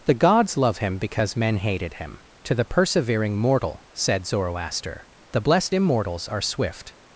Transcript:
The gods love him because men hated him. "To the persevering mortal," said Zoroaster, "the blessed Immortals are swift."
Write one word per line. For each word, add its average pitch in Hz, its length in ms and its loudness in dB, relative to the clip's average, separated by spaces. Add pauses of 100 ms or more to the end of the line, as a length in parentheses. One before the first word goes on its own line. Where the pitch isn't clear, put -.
The 151 80 4
gods 190 440 4
love 123 220 2
him 95 180 -2
because 101 380 -2
men 110 220 0
hated 92 380 -4
him. - 240 -12 (240)
"To - 120 -2
the 113 100 4
persevering 113 720 2
mortal," 113 460 0 (100)
said 95 320 -2
Zoroaster, 87 840 -4 (240)
"the 117 100 0
blessed 160 360 2
Immortals 117 560 0
are 107 120 -4
swift." - 520 -6 (240)